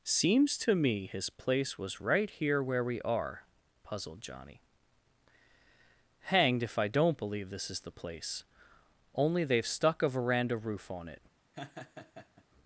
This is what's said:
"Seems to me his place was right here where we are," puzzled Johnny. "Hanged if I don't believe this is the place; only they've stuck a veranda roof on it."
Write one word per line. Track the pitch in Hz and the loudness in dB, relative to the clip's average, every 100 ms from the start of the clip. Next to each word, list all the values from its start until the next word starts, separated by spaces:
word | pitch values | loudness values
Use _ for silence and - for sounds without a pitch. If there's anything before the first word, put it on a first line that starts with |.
"Seems | - - 160 240 285 - | 2 2 4 6 4 2
to | - | 2
me | 185 139 104 95 | 4 4 2 -4
his | 98 - | -6 -6
place | - - 131 135 - | -4 0 0 0 -6
was | 95 - | -8 -6
right | 98 170 208 | 0 0 0
here | - 151 143 | -4 0 0
where | 131 127 | 0 -2
we | 120 120 | -2 -4
are," | - 113 71 - - _ _ _ | -2 -2 -2 -8 -18 _ _ _
puzzled | - 104 - 82 | -10 -8 -8 -10
Johnny. | 117 65 69 - _ _ _ _ _ _ _ _ _ _ _ _ _ _ _ _ | -12 -14 -16 -20 _ _ _ _ _ _ _ _ _ _ _ _ _ _ _ _
"Hanged | - 190 143 123 | 0 4 4 4
if | 117 - | 0 0
I | 104 | 0
don't | 139 170 147 | 4 2 2
believe | 104 104 95 | -4 -4 -6
this | 98 - | -8 -8
is | - | -8
the | - | -10
place; | - 87 82 - - - _ - - _ _ _ | -10 -10 -8 -8 -10 -12 _ -20 -20 _ _ _
only | - 151 175 | 0 2 2
they've | 151 120 | 2 2
stuck | - - 160 165 | 2 2 2 4
a | 151 | 0
veranda | 131 123 123 123 117 | 2 2 2 2 -2
roof | 110 101 - | -2 -6 -6
on | 90 82 | -10 -10
it." | 69 _ _ _ - 139 - 127 - - - - - _ _ | -14 _ _ _ -14 -14 -14 -16 -18 -18 -20 -20 -20 _ _